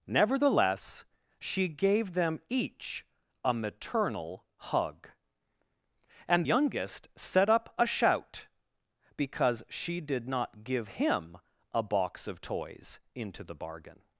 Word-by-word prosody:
Nevertheless, 270 Hz, +6 st, +3 dB, 0.3 s
she 190 Hz, -1 st, +1 dB
gave 195 Hz, +5 st, +2 dB
them 165 Hz, -3 st, +1 dB
each 255 Hz, 0 st, -3 dB, 0.4 s
a 125 Hz, -, +4 dB
maternal 110 Hz, -3 st, -3 dB
hug; -, -, -2 dB, 1.2 s
and 175 Hz, -1 st, +4 dB
youngest 265 Hz, -, +1 dB
set 190 Hz, +2 st, +3 dB
up 225 Hz, +1 st, +4 dB
a 240 Hz, -, +6 dB
shout -, -, +2 dB, 0.7 s
because 125 Hz, -5 st, +1 dB
she 175 Hz, 0 st, -3 dB
did 135 Hz, -6 st, -3 dB
not 120 Hz, -4 st, -3 dB
give 125 Hz, -3 st, -2 dB
him 85 Hz, -2 st, 0 dB, 0.3 s
a 115 Hz, -, +2 dB
box 100 Hz, -4 st, -1 dB
of -, -, -7 dB
toys -, -, -7 dB
into 110 Hz, -7 st, -8 dB
the -, -, -11 dB
bargain. 80 Hz, 0 st, -11 dB
145 Hz, 115 wpm, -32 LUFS, -, 1.2 s, a